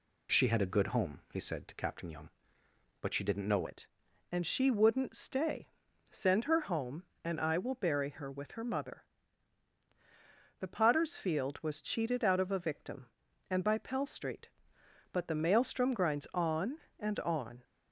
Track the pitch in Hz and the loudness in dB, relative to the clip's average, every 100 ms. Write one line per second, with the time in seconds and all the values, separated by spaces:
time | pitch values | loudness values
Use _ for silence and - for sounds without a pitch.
0 | _ _ - - 117 107 95 104 95 123 | _ _ 0 2 4 2 4 2 4 2
1 | 87 71 _ 92 - 78 71 - 82 - | 0 -4 _ -4 -2 -4 -8 -6 -6 -4
2 | 85 73 78 _ _ _ _ _ _ _ | -10 -10 -12 _ _ _ _ _ _ _
3 | 98 - 98 95 101 101 78 - - _ | -4 -2 0 0 2 2 0 -8 -20 _
4 | _ _ _ 180 170 - 262 208 220 240 | _ _ _ -4 -2 0 2 6 4 4
5 | 269 - - 262 320 - - _ _ _ | -4 -6 -6 -2 -2 -4 -10 _ _ _
6 | - - 190 196 269 320 302 165 123 151 | -18 -2 2 2 4 0 2 -2 -2 -6
7 | - _ 165 165 160 165 226 254 180 147 | -12 _ -4 -2 0 0 0 -2 0 0
8 | 139 - 139 143 143 226 240 175 127 - | -2 -4 -8 -6 -8 -6 -2 -2 -2 -10
9 | _ _ _ _ _ _ _ _ _ _ | _ _ _ _ _ _ _ _ _ _
10 | _ - - - - _ 185 - 220 294 | _ -20 -20 -20 -20 _ -10 4 4 6
11 | 330 - 185 151 135 - 156 151 - - | 0 -2 0 2 0 -2 -4 -4 -4 -2
12 | 226 247 208 185 185 190 175 143 - 101 | 0 2 2 2 2 0 -2 -4 -8 -10
13 | 127 _ _ _ _ 185 196 220 - 262 | -12 _ _ _ _ 0 2 0 -2 -4
14 | 277 - 135 - - _ _ _ - - | -4 -4 -6 -8 -14 _ _ _ -20 -20
15 | _ 185 170 156 165 214 254 - 254 233 | _ -4 -2 0 4 4 4 0 0 2
16 | 170 147 - 175 165 156 202 302 - _ | 2 0 -2 0 0 0 -2 -6 -14 _
17 | 214 202 - 160 117 120 - _ _ | -2 -2 0 -2 -4 -10 -18 _ _